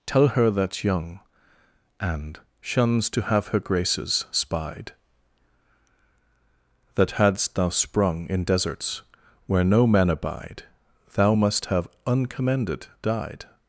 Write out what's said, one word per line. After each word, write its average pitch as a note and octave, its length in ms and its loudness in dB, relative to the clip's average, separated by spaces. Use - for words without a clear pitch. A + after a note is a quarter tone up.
Tell C#3 240 4
her A#2 200 2
that's G2 340 -2
young, F2 360 -2
And D#2 400 -6
shuns A#2 520 0
to A2+ 120 -2
have G#2 240 0
her G#2+ 120 0
graces - 720 -2
spied, - 640 -6
That F#2+ 160 2
had'st G2+ 440 0
thou F2+ 140 0
sprung E2+ 600 0
In F#2 140 0
deserts - 580 -2
where F#2 160 2
no G#2 240 6
men F#2+ 220 4
abide, D2+ 540 -6
Thou G2+ 220 4
must G#2 320 0
have F2 220 0
uncommended B2+ 800 -2
died. G#2 440 -4